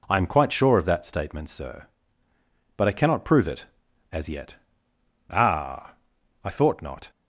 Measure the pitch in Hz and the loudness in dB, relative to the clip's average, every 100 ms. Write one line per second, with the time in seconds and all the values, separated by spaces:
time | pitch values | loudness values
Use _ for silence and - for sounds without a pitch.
0 | - 95 92 143 143 - 135 110 82 85 | 0 0 2 2 2 2 4 4 2 -2
1 | - 85 76 76 76 - 67 57 - _ | -2 -6 -6 -10 -10 -10 -12 -12 -20 _
2 | _ _ _ _ _ _ _ - 101 - | _ _ _ _ _ _ _ -2 0 2
3 | 151 135 - 151 82 65 - _ _ _ | 0 0 4 4 4 -6 -14 _ _ _
4 | _ 80 76 73 - - _ _ _ _ | _ -8 -8 -10 -12 -20 _ _ _ _
5 | _ _ _ 87 117 80 67 65 - _ | _ _ _ 0 2 0 -6 -14 -18 _
6 | _ _ _ _ 101 - 147 - 76 67 | _ _ _ _ -12 0 0 0 -10 -14
7 | - _ | -18 _